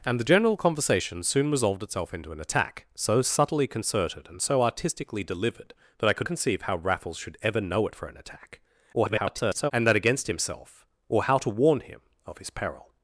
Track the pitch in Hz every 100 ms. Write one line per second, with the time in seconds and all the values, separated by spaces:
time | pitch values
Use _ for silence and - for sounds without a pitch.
0 | - 120 117 185 226 208 175 156 - 101
1 | - 87 87 139 147 143 110 95 104 98
2 | 85 90 80 78 78 135 87 - _ -
3 | - 113 127 - 147 151 135 117 - 110
4 | 85 - - 90 - 135 120 - 170 -
5 | - 107 90 90 113 - - - _ _
6 | 107 101 - 175 - 95 - 92 90 90
7 | 90 80 - - 110 110 95 101 98 -
8 | 85 - - - - - _ _ _ 120
9 | 101 107 101 - 113 - 147 127 113 107
10 | 110 135 - 92 - - - - _ _
11 | _ 110 110 135 131 104 151 139 - -
12 | _ _ - - - - 98 - - _